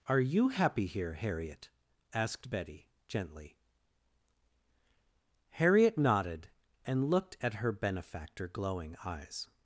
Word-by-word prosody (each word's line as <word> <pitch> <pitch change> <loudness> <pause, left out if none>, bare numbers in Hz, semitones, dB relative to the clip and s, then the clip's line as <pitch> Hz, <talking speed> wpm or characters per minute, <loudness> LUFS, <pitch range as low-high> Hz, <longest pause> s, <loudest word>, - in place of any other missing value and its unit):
"Are 135 0 +4
you 185 - +4
happy 185 - +2
here, 90 -3 -5
Harriet?" 80 -6 -6 0.4
asked 110 0 -3
Betty, - - -7 0.2
gently. 75 -3 -7 1.9
Harriet 205 +7 +7
nodded 100 - +2 0.4
and 130 +2 +1
looked 185 +2 +1
at 120 -3 -1
her 115 +2 0
benefactor 95 -3 -6
glowing 90 -4 -5
eyes. 85 -5 -7
105 Hz, 105 wpm, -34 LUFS, 85-135 Hz, 1.9 s, Harriet